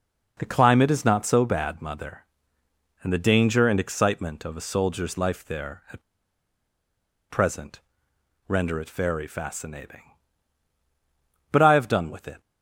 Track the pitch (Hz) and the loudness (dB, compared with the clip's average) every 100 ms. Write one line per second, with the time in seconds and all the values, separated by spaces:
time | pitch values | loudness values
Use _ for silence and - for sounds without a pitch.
0 | _ _ _ - - - 123 123 135 151 | _ _ _ -12 -6 4 6 6 4 2
1 | 120 104 - 120 120 90 73 82 80 73 | 2 0 2 2 2 -2 -4 -8 -12 -12
2 | 71 - _ _ _ _ _ _ _ _ | -12 -16 _ _ _ _ _ _ _ _
3 | 95 87 95 110 113 120 120 98 - - | -4 0 4 4 4 2 2 2 -2 0
4 | 104 101 87 76 82 80 - 98 95 85 | 0 0 -8 -10 -12 -12 -6 -2 -2 -4
5 | 85 - 92 90 - 78 71 71 _ - | -8 -4 -4 -4 -10 -10 -10 -14 _ -20
6 | _ _ _ _ _ _ _ _ _ _ | _ _ _ _ _ _ _ _ _ _
7 | _ _ _ - 92 - 71 - _ _ | _ _ _ 0 0 -2 -16 -20 _ _
8 | _ _ _ _ - 95 85 80 78 - | _ _ _ _ -4 -2 -2 -6 -8 -4
9 | 87 80 76 - 76 - 80 73 69 - | -4 -4 -8 -10 -10 -12 -14 -16 -18 -20
10 | _ _ _ _ _ _ _ _ _ _ | _ _ _ _ _ _ _ _ _ _
11 | _ _ _ _ _ 143 156 151 117 104 | _ _ _ _ _ 4 6 4 2 -2
12 | 82 76 - - _ _ | -2 -12 -16 -18 _ _